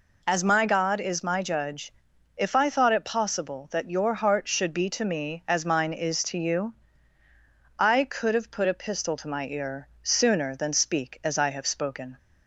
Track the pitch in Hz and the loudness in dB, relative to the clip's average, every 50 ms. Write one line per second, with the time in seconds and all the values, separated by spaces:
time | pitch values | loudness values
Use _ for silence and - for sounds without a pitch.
0 | _ _ _ _ _ 170 185 185 175 196 202 214 220 208 208 190 185 190 202 202 | _ _ _ _ _ 0 0 2 4 4 4 4 4 4 4 4 4 2 0 -2
1 | - 196 180 170 - 180 180 190 190 180 170 151 143 147 147 147 - - _ _ | -2 -4 -4 -2 -2 -2 -2 -2 -2 -2 -2 -2 -2 -4 -6 -10 -14 -16 _ _
2 | _ _ _ _ _ _ _ - 196 190 - 262 285 294 - 269 254 233 220 208 | _ _ _ _ _ _ _ -4 -4 2 2 2 2 2 2 4 4 4 4 2
3 | - - - 226 220 196 - 185 156 147 139 131 139 - - 165 - 175 175 185 | 0 -2 -2 -2 0 0 -2 -6 -6 -6 -10 -12 -10 -4 -4 -4 -4 -2 -2 0
4 | 196 226 226 - 220 208 202 208 - - - - 196 170 151 175 180 196 - - | 0 0 0 2 2 2 2 2 0 -2 -2 0 0 0 0 0 0 0 -2 -2
5 | 226 202 170 151 147 147 160 170 _ - 175 170 160 170 165 160 160 160 160 - | -2 -2 -2 -2 -4 -4 -6 -8 _ -2 -2 0 2 2 2 2 2 0 -2 -2
6 | 170 165 160 - - - - 175 165 165 170 175 202 226 226 _ _ _ _ _ | -2 -2 -2 -2 -4 -4 -4 -2 0 0 0 0 -2 -4 -8 _ _ _ _ _
7 | _ _ _ _ _ _ _ _ _ _ _ _ _ _ _ - 190 214 233 262 | _ _ _ _ _ _ _ _ _ _ _ _ _ _ _ 2 4 4 4 4
8 | 277 269 - - - 220 214 233 226 - - - 196 185 185 - - 214 202 - | 2 0 -4 -2 0 2 2 0 -2 -4 -2 0 0 0 0 -2 -6 -6 -6 -4
9 | - 175 156 - - 151 143 143 143 131 143 147 139 135 135 139 139 _ - - | -2 -4 -4 -4 -4 -6 -4 -4 -4 -6 -6 -6 -4 -6 -6 -8 -12 _ -20 -10
10 | - - - - 247 240 214 165 143 135 135 135 151 151 151 - - _ - 147 | -4 -2 2 4 4 4 4 4 2 -2 -2 -2 -4 -2 0 -2 0 _ -2 -2
11 | 127 - - - - 160 143 151 147 143 135 139 135 - - - 151 139 131 - | -2 -6 -12 -4 -4 -2 0 2 0 0 -2 -4 -6 -6 -4 -4 -6 -6 -6 -8
12 | 131 127 127 - _ _ _ _ _ | -12 -12 -14 -18 _ _ _ _ _